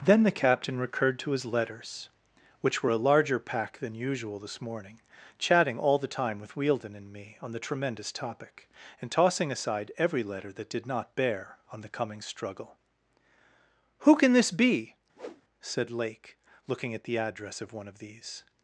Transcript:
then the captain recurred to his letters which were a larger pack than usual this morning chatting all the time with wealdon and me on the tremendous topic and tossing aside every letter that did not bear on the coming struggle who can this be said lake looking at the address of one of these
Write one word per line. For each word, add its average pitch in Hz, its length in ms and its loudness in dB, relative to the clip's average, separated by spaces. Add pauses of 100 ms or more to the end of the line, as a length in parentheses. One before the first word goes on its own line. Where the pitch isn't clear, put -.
then 214 200 8
the 208 80 6
captain 127 480 2
recurred 131 400 0
to 147 120 -4
his 127 140 -2
letters 113 640 -4 (520)
which - 200 0
were 123 100 2
a 117 60 4
larger 135 420 4
pack - 420 -6
than 113 160 -6
usual 117 440 -6
this 104 220 -12
morning 113 400 -10 (360)
chatting 147 400 4
all 143 200 4
the 139 100 -2
time 110 320 -4
with 104 160 -14
wealdon 135 400 0
and 101 160 -16
me 104 300 -18
on 120 100 -10
the 113 80 -6
tremendous 135 540 -6
topic - 560 -12 (320)
and 120 100 -10
tossing 170 400 4
aside 107 460 -4
every 160 260 2
letter 98 300 -8
that - 160 -12
did 113 160 -6
not 123 300 -6
bear 117 420 -2 (160)
on 110 80 -14
the 104 80 -14
coming 107 320 -6
struggle - 560 -10 (1200)
who 302 160 10
can 262 160 6
this 247 200 6
be 170 440 2 (640)
said 120 280 -4
lake 117 480 -8 (300)
looking 123 260 -4
at 110 120 -10
the 117 120 -2
address 107 440 -4
of 104 120 -10
one 104 140 -10
of 101 120 -18
these 107 460 -16 (200)